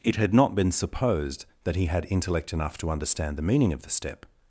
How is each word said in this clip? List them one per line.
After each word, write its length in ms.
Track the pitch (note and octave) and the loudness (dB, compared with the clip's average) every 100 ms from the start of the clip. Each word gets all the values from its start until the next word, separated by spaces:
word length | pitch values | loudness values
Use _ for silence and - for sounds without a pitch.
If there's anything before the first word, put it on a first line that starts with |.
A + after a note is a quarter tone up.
It 120 | A#2 | 0
had 180 | G#2+ G#2 | 2 4
not 220 | A2+ C#3 | 6 6
been 160 | G2+ F#2 | 4 2
supposed 720 | - G2 - B2+ E2+ C#2+ C2 - _ | 0 -4 -2 0 0 -2 -8 -14 _
that 120 | - | -2
he 100 | F2 | 0
had 220 | F2 F2+ - | 0 0 0
intellect 440 | F#2+ F2 E2+ - | -2 0 -4 -2
enough 240 | D#2+ D2+ - | -4 -4 -4
to 100 | E2 | -4
understand 480 | D#2 C#2+ - D#2 D2 | -4 -4 -4 -4 -2
the 60 | |
meaning 280 | E2 C#3 A2+ | 0 2 2
of 120 | C#2 | 0
the 60 | D2 | -6
step. 360 | - C#2 - - _ _ | -6 -6 -10 -18 _ _